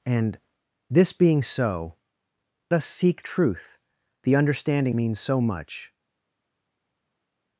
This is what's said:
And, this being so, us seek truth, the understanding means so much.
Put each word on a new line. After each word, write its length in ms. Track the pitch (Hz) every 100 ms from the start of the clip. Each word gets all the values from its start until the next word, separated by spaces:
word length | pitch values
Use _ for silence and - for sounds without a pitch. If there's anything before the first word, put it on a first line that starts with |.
And, 320 | - 120 110 92 _ _ _ _ _
this 240 | 131 185
being 280 | - 175 151
so, 540 | 123 - 117 87 82 - _ _ _ _ _ _ _
us 120 | 170
seek 400 | - - 180 175
truth, 580 | - - 151 90 - _ _ _ _ _
the 120 | 127 139
understanding 600 | 147 139 - 143 131
means 260 | 117 117 107
so 240 | - 135
much. 520 | 117 87 73 - - _ _ _ _ _ _ _ _ _ _ _ _ _ _ _ _